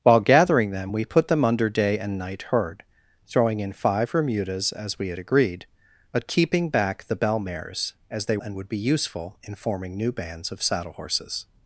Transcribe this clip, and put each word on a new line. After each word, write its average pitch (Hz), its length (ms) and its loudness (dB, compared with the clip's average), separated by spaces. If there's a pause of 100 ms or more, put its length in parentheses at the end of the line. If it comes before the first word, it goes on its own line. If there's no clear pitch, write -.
While 117 160 10
gathering 127 520 6
them 95 220 -6
we 107 120 -2
put - 240 2
them 151 160 2
under 117 260 2
day 104 280 2
and 101 200 -4
night 95 260 -8
herd, 95 400 -2 (440)
throwing 113 320 2
in 98 140 -4
five 110 380 0
remudas 101 600 -2
as 104 260 -10
we 98 120 -4
had 87 100 -8
agreed, 95 460 2 (460)
but - 160 -2
keeping 170 420 0
back 101 340 0
the 107 120 -4
bell 110 220 0
mares, 92 560 -8 (160)
as 110 160 -6
they 107 140 0
and 104 140 -10
would 95 140 -8
be 107 200 -2
useful 92 540 -4
in 101 120 -10
forming 95 420 -6
new 113 140 0
bands 82 400 -10
of 95 120 -10
saddle 85 300 -4
horses. - 540 -8 (180)